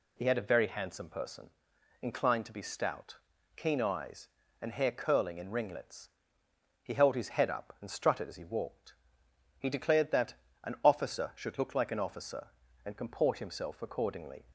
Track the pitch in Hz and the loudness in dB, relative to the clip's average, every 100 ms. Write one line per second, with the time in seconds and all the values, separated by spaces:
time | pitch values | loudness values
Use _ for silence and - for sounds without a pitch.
0 | _ _ 123 123 101 120 104 107 95 - | _ _ 2 2 4 4 4 0 -6 -6
1 | 87 - 62 - 55 _ _ _ _ _ | -8 -6 -8 -8 -18 _ _ _ _ _
2 | 123 - 131 117 110 110 - - 98 76 | -6 0 2 2 0 -8 -8 -4 -4 -4
3 | - - _ _ _ - 160 143 107 87 | -14 -20 _ _ _ -4 0 2 0 0
4 | 69 - - _ _ _ 117 110 131 120 | -6 -12 -20 _ _ _ -8 0 0 0
5 | - 139 92 85 92 117 107 85 - - | 2 4 2 -4 -4 -4 -4 -8 -12 -18
6 | - _ _ _ _ _ _ _ - 120 | -20 _ _ _ _ _ _ _ -6 4
7 | 143 123 104 - 113 78 - - 101 - | 6 4 -2 0 2 0 -8 -14 -12 0
8 | 160 131 76 87 85 110 80 - - _ | 2 2 -4 -8 -6 -4 -4 -8 -20 _
9 | _ _ _ _ _ _ 131 135 - 156 | _ _ _ _ _ _ -4 -2 4 4
10 | 151 131 120 - _ _ - - 147 - | 4 2 0 -6 _ _ -10 6 6 6
11 | 131 - 76 - - - 131 135 117 107 | -2 -4 -6 -4 -6 -2 -2 0 0 0
12 | 95 - - - - _ _ - 104 107 | -2 -4 -8 -10 -10 _ _ -12 -12 -8
13 | 117 - 147 - 98 - 80 - 113 - | -8 2 2 2 -8 -6 -8 -8 -8 -2
14 | 110 90 73 67 - | -2 -4 -12 -14 -16